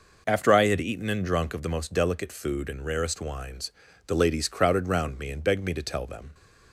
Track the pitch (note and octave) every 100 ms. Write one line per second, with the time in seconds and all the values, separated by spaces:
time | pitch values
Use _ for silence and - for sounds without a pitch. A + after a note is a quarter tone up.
0 | _ _ - G#2+ - G#2 G#2 G2 E2+ A2+
1 | G#2+ G#2 F2+ F2 D#2+ E2+ D#2 E2 D#2 F2
2 | F2 F2 - - D2+ C#2+ C#2 C2+ C#2+ D#2+
3 | E2 - D#2 C#2 C2 C2 - _ - -
4 | - E2 E2+ D#2 D2+ - F2+ F#2+ F2+ F2+
5 | D2+ C2+ C#2+ C#2+ E2+ G2 F#2+ D#2+ D2 C2
6 | C2 A1 C2 - _ _ -